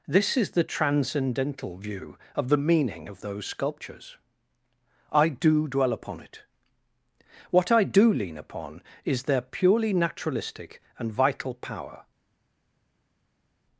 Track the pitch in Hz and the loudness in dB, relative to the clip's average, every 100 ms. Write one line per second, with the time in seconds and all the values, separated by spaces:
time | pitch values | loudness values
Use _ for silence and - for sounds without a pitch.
0 | - 160 202 262 185 180 165 - 147 147 | 2 2 2 0 0 0 -2 0 2 2
1 | 135 147 135 120 135 - 104 90 104 95 | 2 -2 -2 -2 -4 -4 -10 -8 -8 -8
2 | 78 - - - 127 143 147 165 131 90 | -10 -16 -8 -6 0 2 4 2 0 -6
3 | 76 98 104 101 - - 139 151 - - | -12 -10 -8 -8 -8 -4 -6 -6 -16 -14
4 | - - _ _ _ _ _ _ _ _ | -18 -20 _ _ _ _ _ _ _ _
5 | _ 151 160 127 160 156 156 135 131 110 | _ 2 2 4 4 4 0 0 0 0
6 | - 85 - - _ _ _ _ _ _ | -6 -10 -12 -20 _ _ _ _ _ _
7 | _ _ _ - - 180 180 233 160 185 | _ _ _ -20 2 2 4 2 4 6
8 | 226 151 92 76 - 90 76 78 - - | 6 4 -4 -8 -10 -10 -10 -12 -20 -10
9 | - 127 - 135 - - 185 226 220 185 | -4 -2 0 -2 -2 2 4 4 2 0
10 | 170 - 160 127 - - 85 - _ - | 0 -2 -4 -4 -6 -12 -16 -18 _ -8
11 | 113 107 135 - 135 123 - 101 69 - | -6 2 2 0 -8 -10 -10 -8 -10 -14
12 | - _ _ _ _ _ _ _ _ _ | -20 _ _ _ _ _ _ _ _ _
13 | _ _ _ _ _ _ _ | _ _ _ _ _ _ _